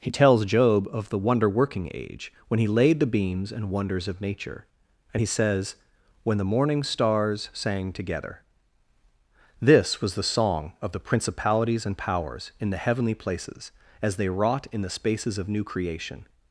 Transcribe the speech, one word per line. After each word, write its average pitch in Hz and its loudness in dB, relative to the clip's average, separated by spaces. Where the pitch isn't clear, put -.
He - -4
tells 123 6
Job 107 4
of 107 -6
the 104 -2
wonder 110 2
working 104 0
age, - -12
when 110 2
He 113 4
laid 127 4
the 147 2
beams 98 0
and 107 -6
wonders 95 -2
of 92 -6
Nature, 98 -8
and 113 0
He 113 2
says" 101 0
When 110 2
the 98 0
morning 143 0
stars 107 0
sang 95 -4
together." 87 -8
This 120 6
was 104 -2
the - -4
song 85 -2
of 101 -6
the 98 -8
principalities 113 0
and 101 -4
powers 85 -4
in 104 -2
the 95 -2
heavenly 120 0
places - -8
as 101 -2
they 98 0
wrought 107 0
in 104 -4
the 92 -6
spaces 107 -4
of 95 -6
new 104 -2
creation. 85 -6